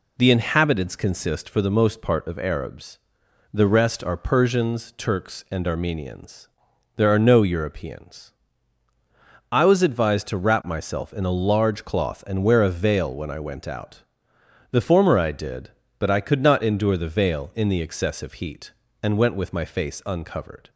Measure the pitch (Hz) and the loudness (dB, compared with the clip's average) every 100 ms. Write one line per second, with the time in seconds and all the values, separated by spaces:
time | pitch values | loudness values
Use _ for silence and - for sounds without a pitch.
0 | _ - 123 120 - 156 156 107 90 - | _ 2 4 4 2 2 2 0 -2 -2
1 | 101 87 87 76 - 113 98 107 113 - | -4 -2 -4 -4 -4 -2 0 2 2 0
2 | - 82 - 85 92 78 62 - - - | -4 -4 -4 -8 -4 -4 -6 -12 -20 -20
3 | _ _ _ _ _ 104 104 110 117 - | _ _ _ _ _ 2 4 4 2 -2
4 | 87 87 - 131 123 123 117 117 - - | -6 -6 0 2 2 0 -2 -4 -10 -8
5 | - 95 - - - 95 87 82 87 80 | -4 -2 -4 -16 -8 -4 -2 -2 -4 -6
6 | 67 50 - - - _ _ _ _ - | -10 -16 -20 -20 -20 _ _ _ _ 0
7 | 107 104 113 120 101 85 76 - 82 - | 2 6 6 6 6 0 -6 -10 -14 -14
8 | - - - _ _ _ _ _ _ _ | -20 -20 -20 _ _ _ _ _ _ _
9 | _ _ _ _ _ 123 175 190 180 117 | _ _ _ _ _ 2 4 4 2 2
10 | 107 104 - 98 101 110 87 80 - 73 | 2 2 -2 -2 0 0 -2 -8 -6 -8
11 | - 104 92 90 95 107 110 107 - 92 | -8 -4 -2 0 2 2 2 -2 -4 -4
12 | 67 - - 95 101 120 101 85 107 104 | -4 -6 -6 -2 2 4 4 2 0 0
13 | 76 67 76 73 73 69 - 62 - - | -2 -6 -8 -8 -8 -10 -10 -12 -14 -20
14 | _ _ _ _ _ _ _ 123 - 175 | _ _ _ _ _ _ _ -2 4 4
15 | 196 107 80 73 73 64 - _ _ _ | 6 4 2 -4 -8 -10 -14 _ _ _
16 | 98 101 - 139 143 139 110 101 104 92 | 0 0 0 0 2 2 0 0 0 0
17 | 82 90 95 78 73 - 104 92 78 - | -2 0 0 0 -6 -4 0 0 -4 -4
18 | 85 - 71 - 82 - - _ _ _ | -6 -6 -12 -10 -10 -10 -20 _ _ _
19 | 107 104 120 92 90 87 80 - 73 - | -4 0 0 0 -6 -6 -6 -6 -6 -8
20 | - 90 80 - - - _ | -8 -8 -8 -10 -12 -20 _